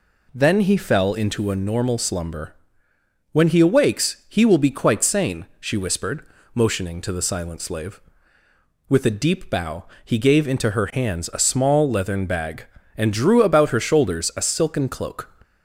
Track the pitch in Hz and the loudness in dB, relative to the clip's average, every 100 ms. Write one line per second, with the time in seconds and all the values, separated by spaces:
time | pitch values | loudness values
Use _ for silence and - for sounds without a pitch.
0 | _ _ _ 123 143 202 190 196 - 107 | _ _ _ 2 2 4 2 2 2 2
1 | 95 110 104 107 101 98 98 117 123 117 | 2 0 -2 -2 -2 -2 -2 -2 0 -2
2 | - 92 82 80 - - _ _ _ _ | -4 -4 -6 -8 -12 -16 _ _ _ _
3 | _ _ _ 147 170 170 165 262 208 104 | _ _ _ 2 4 4 6 4 2 0
4 | - - _ 202 233 165 139 - 156 143 | -6 -6 _ 2 4 4 2 0 0 0
5 | - 208 147 85 - _ - 107 90 - | 0 0 -2 -6 -14 _ -6 -4 -4 -6
6 | 92 151 - _ _ 117 110 - 90 85 | -6 -8 -12 _ _ -2 0 0 -8 -8
7 | - 90 - 92 85 82 - 85 87 - | -6 -6 -4 -6 -8 -10 -10 -10 -10 -14
8 | _ _ _ _ _ _ _ _ _ 135 | _ _ _ _ _ _ _ _ _ 2
9 | 117 104 156 185 - 95 82 82 - - | 2 0 -2 -2 -4 -6 -4 -10 -14 -20
10 | - 117 131 151 143 131 113 104 98 131 | -4 2 4 4 2 -2 -2 -2 -2 -2
11 | 120 87 87 - - 127 135 147 147 104 | -4 -4 -6 -4 -2 0 2 2 2 0
12 | 95 98 92 87 80 80 - - _ - | -2 -4 -2 -4 -4 -10 -18 -20 _ -2
13 | 110 104 147 240 208 156 151 117 - 156 | -2 2 4 4 6 4 4 0 2 2
14 | 110 85 - - - - 160 160 135 - | 2 -2 -6 -4 -6 -2 -2 -2 -4 -4
15 | - - - _ _ _ | -8 -8 -16 _ _ _